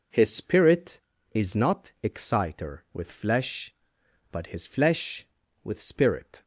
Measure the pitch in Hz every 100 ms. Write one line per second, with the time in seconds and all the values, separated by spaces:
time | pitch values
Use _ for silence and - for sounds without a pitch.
0 | _ - 107 - - 180 165 170 - -
1 | _ _ _ 110 95 104 131 196 - _
2 | 110 - - 113 87 - 76 69 _ 90
3 | 87 - 104 120 127 - - _ _ _
4 | _ _ _ 85 - 85 - - 151 165
5 | - - - _ _ _ - 104 - -
6 | 131 69 - -